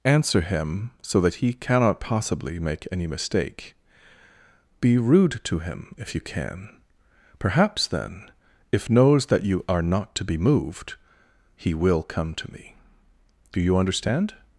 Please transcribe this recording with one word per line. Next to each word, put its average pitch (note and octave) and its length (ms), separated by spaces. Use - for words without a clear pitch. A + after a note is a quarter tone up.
Answer C#3+ 380
him F2 500
so - 200
that F2 140
he A#2+ 180
cannot B2 460
possibly F2 600
make D#2 320
any F2+ 160
mistake. - 680
Be B2 180
rude D3+ 460
to E2+ 160
him D#2+ 380
if - 180
you E2 60
can. - 580
Perhaps D#3+ 480
then, E2 440
if G#2+ 160
knows C3 380
that G2 180
you F#2+ 240
are F2 140
not F#2 320
to - 100
be E2+ 140
moved, F#2+ 560
he - 180
will E2 280
come E2 340
to - 140
me. - 260
Do G2 80
you F2+ 160
understand?" G#2+ 580